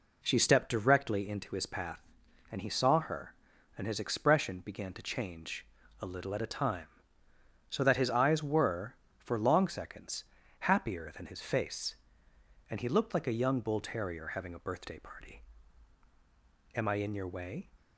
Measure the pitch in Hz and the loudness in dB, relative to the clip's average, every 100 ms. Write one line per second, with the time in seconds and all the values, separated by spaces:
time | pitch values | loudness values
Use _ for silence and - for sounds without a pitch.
0 | _ _ - 120 - 135 - 117 110 139 | _ _ 0 2 6 6 6 2 6 6
1 | - 101 101 104 - 98 - - 87 - | 4 -2 -2 -6 -4 -6 -4 -6 -6 -8
2 | - - _ _ - 101 101 - 127 156 | -16 -20 _ _ -10 -8 -4 2 4 4
3 | - 76 - _ _ _ _ - 104 104 | 2 -8 -10 _ _ _ _ -6 -4 -4
4 | 101 - 147 151 - 92 104 101 95 - | -4 2 6 6 4 -8 -10 -8 -8 -8
5 | - - 98 82 80 - - _ - - | -8 -6 -6 -8 -10 -10 -12 _ -20 -10
6 | 95 90 95 104 113 - 131 90 80 _ | -8 -6 -6 -4 -6 -2 -2 -2 -10 _
7 | _ _ _ _ - _ _ - 135 127 | _ _ _ _ -20 _ _ 2 4 4
8 | 123 117 139 156 147 156 120 87 107 - | 4 4 4 4 2 2 2 0 -6 -12
9 | _ _ - 117 117 160 190 - 82 - | _ _ -4 2 4 6 4 -2 -10 -14
10 | - - - _ _ _ - 196 - 90 | -10 -10 -10 _ _ _ 2 2 0 -6
11 | 82 - 87 - - 135 90 - - - | -10 -12 -12 -10 -2 0 0 -6 -8 -10
12 | _ _ _ - _ - _ 104 120 175 | _ _ _ -20 _ -20 _ -6 0 0
13 | 226 170 151 113 127 131 107 107 - 117 | 0 -2 -2 0 2 0 0 -2 -2 -4
14 | 95 82 80 98 90 85 - 90 - 82 | -4 -6 -6 -6 -8 -8 -8 -8 -8 -14
15 | - - - - - - - - - _ | -14 -16 -16 -18 -20 -20 -20 -20 -20 _
16 | - _ _ _ _ _ _ 117 107 104 | -20 _ _ _ _ _ _ -2 0 0
17 | 104 101 92 92 90 131 - - _ | -2 -4 -6 -6 -8 -10 -12 -20 _